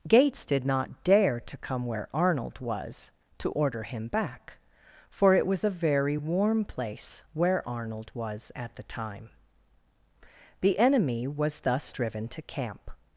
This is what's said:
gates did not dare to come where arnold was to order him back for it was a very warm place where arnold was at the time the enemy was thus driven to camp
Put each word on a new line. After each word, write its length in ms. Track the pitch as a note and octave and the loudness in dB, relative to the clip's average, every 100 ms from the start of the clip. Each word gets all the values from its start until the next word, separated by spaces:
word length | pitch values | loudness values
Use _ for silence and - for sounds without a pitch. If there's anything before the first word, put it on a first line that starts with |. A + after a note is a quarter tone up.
| - | 8
gates 380 | A#3 D4 - | 6 6 0
did 200 | - C#3 | -2 0
not 380 | C3 C3+ - - | 2 0 -2 -4
dare 360 | F3 G3+ F3+ A#2+ | 4 6 6 0
to 180 | - - | -8 -12
come 280 | - B2+ | -6 -4
where 240 | B2 G#2+ - | -2 -4 -2
arnold 460 | D3 F3+ D3+ A#2+ - | 2 2 2 -4 -6
was 520 | B2 G#2 D2 - - _ _ _ | -4 -4 -6 -12 -16 _ _ _
to 120 | - | -4
order 320 | - C#3+ A#2 | 0 0 -2
him 240 | G#2+ A#2+ A2+ | -6 -6 -4
back 500 | G#3+ E3 A#2+ - - _ _ - - _ | -2 -4 -8 -20 -20 _ _ -20 -20 _
for 240 | - G3 | 4 6
it 120 | F#3 - | 6 4
was 180 | F#3+ | 0
a 60 | G#3+ | 0
very 460 | F3+ E3 C#3+ C#3+ | 0 2 2 2
warm 500 | D3+ D3+ F3 G#3 A3 | -2 -2 0 2 0
place 580 | G#3 - A2+ - - - _ | -2 -6 -6 -8 -10 -12 _
where 340 | D3+ F3 F#3 - | 0 2 2 -2
arnold 440 | A#2+ A2+ A2 A2 | -6 -6 -8 -8
was 360 | A#2+ A2+ G#2+ - | -6 -6 -6 -10
at 220 | - A#2 - | -10 -10 -10
the 60 | |
time 460 | - - A2 G2+ A2 - _ _ _ _ _ _ _ _ - - - _ | -12 -8 -8 -8 -16 -20 _ _ _ _ _ _ _ _ -20 -20 -20 _
the 180 | F#3+ - | 0 4
enemy 480 | B3 C#4 D3 A#2 B2+ | 4 4 2 0 -4
was 340 | D3 D3+ - | -2 -2 -2
thus 320 | - B2+ - | -2 -2 -4
driven 360 | - A2+ G#2+ A2 | -4 -4 -4 -6
to 120 | - | -8
camp 500 | - - A#2+ G2 - - _ | -10 -8 -8 -8 -12 -14 _